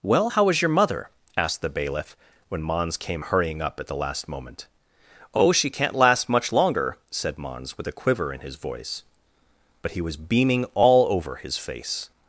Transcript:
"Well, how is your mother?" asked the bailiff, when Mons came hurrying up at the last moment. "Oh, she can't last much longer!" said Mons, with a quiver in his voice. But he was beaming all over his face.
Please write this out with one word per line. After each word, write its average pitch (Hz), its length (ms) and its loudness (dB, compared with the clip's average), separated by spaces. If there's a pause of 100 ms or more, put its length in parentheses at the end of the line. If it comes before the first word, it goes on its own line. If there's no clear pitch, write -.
"Well, 160 280 2
how 208 180 4
is 175 140 2
your 170 80 2
mother?" 156 400 2 (260)
asked - 240 -2
the 82 80 -4
bailiff, 73 480 -4 (320)
when 82 140 -4
Mons 80 340 -2
came 80 280 -6
hurrying 80 420 0
up 73 160 -6
at 71 80 -8
the 69 80 -6
last 69 340 -6
moment. 64 380 -12 (680)
"Oh, - 200 6
she 143 180 0
can't - 260 -2
last 123 340 4
much 120 220 2
longer!" 117 480 2 (120)
said 73 280 -6
Mons, 65 380 -10
with 85 100 -8
a - 60 -6
quiver 85 400 -2
in 67 80 -10
his 69 160 -12
voice. - 480 -10 (800)
But - 100 -6
he 87 80 -4
was 80 160 -6
beaming 123 480 2 (100)
all 127 380 6
over 73 240 -2
his - 200 -8
face. - 540 -10 (180)